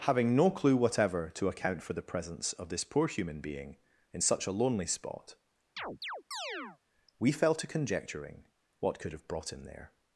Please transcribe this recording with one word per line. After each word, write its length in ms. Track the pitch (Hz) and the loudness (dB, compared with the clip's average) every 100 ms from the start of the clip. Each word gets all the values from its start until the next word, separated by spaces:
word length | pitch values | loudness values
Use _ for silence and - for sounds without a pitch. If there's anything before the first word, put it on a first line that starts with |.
Having 300 | - 127 117 | 4 4 6
no 140 | 127 185 | 6 6
clue 260 | 190 143 | 6 6
whatever 540 | 131 120 - 101 87 80 | 6 4 4 2 2 -4
to 120 | - 95 | -2 -2
account 360 | - - 90 | 0 -2 -2
for 100 | - | -4
the 80 | 87 | -6
presence 520 | - - 85 82 - | -4 -6 -6 -6 -6
of 160 | - 82 | -6 -6
this 140 | 87 | -6
poor 240 | - 143 156 | 0 0 0
human 320 | - 87 76 | -2 -4 -6
being 380 | 76 71 69 - _ _ _ | -8 -8 -10 -14 _ _ _
in 120 | 90 | -2
such 260 | - - - | 0 2 0
a 40 | |
lonely 340 | 98 127 110 85 | 0 2 2 -2
spot, 500 | - - - - - _ _ _ - - - 932 988 _ - 622 359 247 170 _ _ _ _ | -6 -6 -10 -14 -20 _ _ _ -10 -8 -8 -10 -12 _ -6 -6 -6 -10 -14 _ _ _ _
we 120 | 220 | 2
fell 240 | 151 160 | 4 2
to 100 | 160 | 2
conjecturing 800 | - 160 135 87 - 76 71 - _ _ _ _ | -2 -2 0 -2 -2 -10 -10 -14 _ _ _ _
what 180 | 95 - | -2 -2
could 140 | - | -8
have 140 | 76 - | -8 -6
brought 240 | 82 - | -6 -6
him 140 | 69 | -12
there. 280 | 67 71 - _ _ | -12 -14 -18 _ _